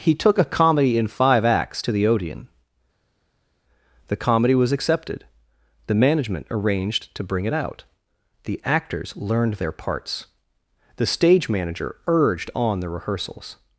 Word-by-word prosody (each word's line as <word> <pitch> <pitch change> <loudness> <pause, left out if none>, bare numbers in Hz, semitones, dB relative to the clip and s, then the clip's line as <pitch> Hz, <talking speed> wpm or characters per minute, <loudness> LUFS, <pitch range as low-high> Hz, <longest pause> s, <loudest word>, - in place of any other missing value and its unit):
He 160 -2 +3
took 205 +5 +3
a 180 - +6
comedy 145 -7 +3
in 115 -1 +1
five 125 +1 +3
acts 115 -1 +1
to 120 - -2
the 105 0 +2
Odeon; 90 -9 -1 1.6
the - - -2
comedy 120 +2 +3
was 125 +1 +3
accepted, 160 +3 -1 0.6
the 105 - 0
management 125 - +1
arranged 105 -1 -2
to - - -6
bring 95 0 -4
it 110 - -2
out, - - -4 0.6
the - - -6
actors - - -2
learned 110 +1 -1
their 90 -5 -4
parts, - - -6 0.7
the - - 0
stage 175 -4 +4
manager 90 -5 -4
urged 165 -3 +2
on 110 -6 0
the 90 - -6
rehearsals. 85 +1 -7
115 Hz, 145 wpm, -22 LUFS, 100-140 Hz, 1.6 s, a